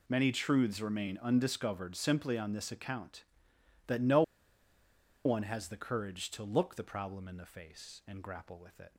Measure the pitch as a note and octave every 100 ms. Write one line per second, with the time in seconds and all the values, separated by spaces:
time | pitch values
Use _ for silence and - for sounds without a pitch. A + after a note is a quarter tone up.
0 | _ B2+ C3+ A#2+ - C#3 A#2 G2+ G#2+ G#2
1 | G2 G2 A#2+ B2 C3 - G#2+ F#2 F2+ F2+
2 | - D3 C#3 A#2 G#2+ G#2 - - - B2+
3 | E2+ - _ _ _ _ _ _ - A#2+
4 | B2 C#3+ D#3+ _ _ _ _ _ _ _
5 | _ _ C3+ A2+ G2+ A2+ G#2 G#2 - A#2+
6 | G2+ F2+ - - G#2 A#2+ F3+ - - G2+
7 | G2 G2 F#2 F2+ F2 - E2 - - -
8 | - G2 F#2+ F2 - F2 F2 - F2